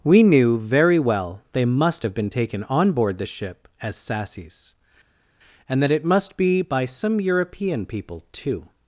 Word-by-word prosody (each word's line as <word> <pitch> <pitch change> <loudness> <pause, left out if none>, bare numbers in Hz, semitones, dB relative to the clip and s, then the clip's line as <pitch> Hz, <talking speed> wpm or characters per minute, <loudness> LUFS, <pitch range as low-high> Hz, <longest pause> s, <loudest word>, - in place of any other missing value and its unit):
We 190 +9 +8
knew 130 - +6
very 145 +10 +4
well 100 - -1
they 125 -2 +1
must 155 +4 +1
have 110 -4 -4
been 110 -2 -3
taken 110 -2 -4
on 175 - +2
board 110 - -1
the - - -6
ship - - -11
as - - -7
sassies, 100 -5 -9 0.9
and 130 +1 0
that 145 +1 +2
it 155 +1 +1
must 190 +2 +1
be 185 0 +2
by 135 -7 -2
some 215 - -2
European 180 -1 -2
people 85 -7 -11
too. - - -6
135 Hz, 170 wpm, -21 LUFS, 110-180 Hz, 0.9 s, We